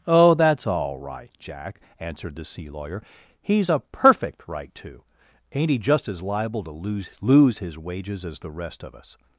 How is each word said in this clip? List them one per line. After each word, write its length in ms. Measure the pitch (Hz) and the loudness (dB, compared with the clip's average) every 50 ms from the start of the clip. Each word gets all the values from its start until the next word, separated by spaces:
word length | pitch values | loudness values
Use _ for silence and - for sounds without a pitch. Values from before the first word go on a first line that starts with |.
| _ | _
"Oh, 260 | - 165 170 170 175 165 | 4 6 8 8 8 8
that's 320 | 151 165 160 151 - - | 6 4 4 4 2 0
all 320 | 113 92 82 73 71 69 | -2 0 0 -2 -4 -6
right, 320 | 65 69 69 65 64 62 - _ | -8 -10 -10 -12 -12 -14 -18 _
Jack," 420 | _ - - 76 71 71 98 - _ _ _ _ _ | _ -14 -14 -12 -10 -10 -12 -12 _ _ _ _ _
answered 360 | 82 85 80 - - 85 73 | -10 -10 -10 -8 -10 -10 -10
the 80 | 78 78 | -10 -12
sea 280 | - - - 82 73 | -12 -12 -12 -12 -10
lawyer. 320 | 71 73 73 76 87 110 - - - - _ _ _ _ | -10 -10 -8 -8 -8 -10 -12 -14 -20 -20 _ _ _ _
"He's 300 | _ - 208 214 190 | _ 0 2 2 2
a 120 | 175 165 131 | 2 0 -2
perfect 680 | _ _ - - - 262 226 - - 78 - _ - | _ _ -6 6 6 6 6 6 -2 -8 -8 _ -12
right 260 | - 80 76 73 67 _ | -10 -8 -8 -10 -12 _
to. 280 | - - 78 67 60 _ _ _ _ _ _ _ _ _ _ | -18 -16 -16 -16 -18 _ _ _ _ _ _ _ _ _ _
Ain't 200 | - 135 156 160 | -4 -4 0 0
he 60 | 143 | 0
just 300 | 120 98 - 147 151 - | 0 2 2 0 0 0
as 140 | - 95 87 | -6 -8 -6
liable 420 | 90 98 101 104 110 117 110 113 87 | -6 -4 -4 -4 -4 -4 -6 -8 -8
to 80 | - | -8
lose 380 | 76 78 87 104 104 101 95 - - _ | -12 -8 -6 -6 -6 -6 -8 -10 -14 _
lose 380 | 98 113 135 147 147 131 110 | 2 6 6 8 6 6 4
his 200 | - 101 85 76 | -2 -8 -8 -8
wages 460 | 80 80 87 90 95 95 101 101 92 90 | -8 -10 -8 -8 -8 -6 -8 -8 -8 -8
as 160 | 85 78 - | -10 -10 -10
the 100 | - 82 | -12 -12
rest 320 | 76 82 85 80 - _ | -10 -8 -10 -10 -10 _
of 140 | - 71 62 | -16 -16 -16
us?" 220 | 57 - - - _ _ _ _ | -18 -20 -20 -20 _ _ _ _